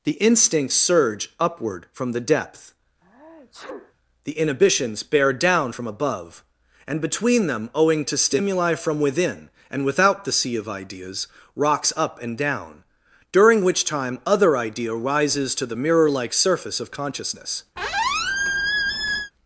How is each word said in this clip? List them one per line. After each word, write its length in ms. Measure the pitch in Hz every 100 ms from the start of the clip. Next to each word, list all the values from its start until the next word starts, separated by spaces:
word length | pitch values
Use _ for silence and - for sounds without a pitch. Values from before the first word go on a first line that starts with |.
The 100 | -
instincts 600 | 151 214 233 - 156 131
surge 560 | - - 175 127 104 - -
upward 460 | 170 170 113 90 -
from 200 | - 127
the 100 | 120
depth, 520 | 120 147 90 - - _ _ _ _ 233 311 330 254 - - - - _ _ _
the 140 | - 151
inhibitions 640 | 156 131 165 - 123 107
bear 300 | - 151 139
down 400 | 127 175 180 131
from 160 | - 120
above, 560 | 104 143 101 85 - _ _ _ _ -
and 120 | 151
between 460 | 156 - 226 240 175
them 240 | 113 113
owing 320 | 147 160 156 143
to 100 | 143
stimuli 580 | - 135 202 185 170
from 240 | 160 165 151
within 500 | 143 135 175 90 78 _ _
and 140 | 135
without 400 | 135 135 196 196
the 80 | -
sea 240 | - 131 117
of 100 | 104
ideas 600 | 98 95 95 92 95 - - _
rocks 380 | - 147 143 -
up 260 | - 151 -
and 160 | 120 113
down, 460 | 143 123 82 76 _ _ _ _ _
during 320 | 185 220 220
which 220 | 185 175
time 340 | - 151 127 127
other 320 | 180 202 185 131
idea 380 | 113 107 117
rises 600 | 113 123 147 147 139 131
to 120 | - 123
the 100 |
mirror 340 | 113 147 165 156
like 220 | 135 120
surface 480 | - 190 170 107 -
of 120 | 117
consciousness. 720 | - 143 131 104 - - - _ - 403 762 960 1077 1077 807 807 855 831 831 807 855 855 855 831 _